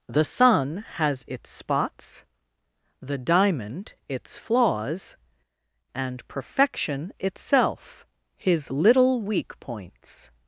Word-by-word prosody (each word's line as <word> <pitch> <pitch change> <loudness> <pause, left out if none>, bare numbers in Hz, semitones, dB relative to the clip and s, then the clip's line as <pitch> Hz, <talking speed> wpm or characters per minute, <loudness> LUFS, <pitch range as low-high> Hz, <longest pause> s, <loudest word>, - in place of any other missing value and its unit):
The 155 +1 +2
sun 205 - +4
has 145 -5 0
its - - -8
spots, - - -2 0.8
the 140 +1 -5
diamond 170 - +1
its 130 -2 -6
flaws, 190 - 0 0.8
and 130 -1 -6
perfection 155 - -1
itself 190 0 0 0.3
his 165 -7 0
little 245 - +5
weak 210 -2 -3
points. 100 - -11
155 Hz, 90 wpm, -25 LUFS, 135-205 Hz, 0.8 s, little